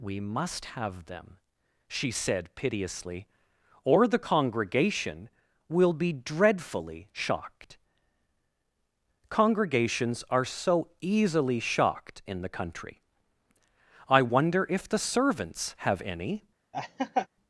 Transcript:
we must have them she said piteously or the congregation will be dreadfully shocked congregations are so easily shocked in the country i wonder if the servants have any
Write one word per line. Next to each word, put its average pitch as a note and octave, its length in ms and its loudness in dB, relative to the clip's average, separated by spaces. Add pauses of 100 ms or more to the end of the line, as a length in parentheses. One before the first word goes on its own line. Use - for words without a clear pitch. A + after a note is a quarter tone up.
we G2+ 180 -6
must A2+ 460 -6
have F#2 400 -8
them F2 320 -14 (500)
she - 220 -4
said G2 460 -2
piteously F#2+ 720 -4 (560)
or F3+ 240 6
the A3+ 100 2
congregation A2+ 1120 0 (400)
will F3 240 4
be E3 180 -2
dreadfully C#3 1000 -2
shocked - 640 -6 (1500)
congregations C3+ 1040 2
are B2+ 120 4
so - 460 0 (120)
easily D#3+ 580 2
shocked - 680 0
in F#2 160 -6
the F#2 80 -6
country - 540 -10 (1040)
i C3+ 140 8
wonder D#3+ 480 2
if F#3+ 180 -4
the A3 80 0
servants F3 800 -2
have G2+ 240 0
any G2+ 440 -6 (1040)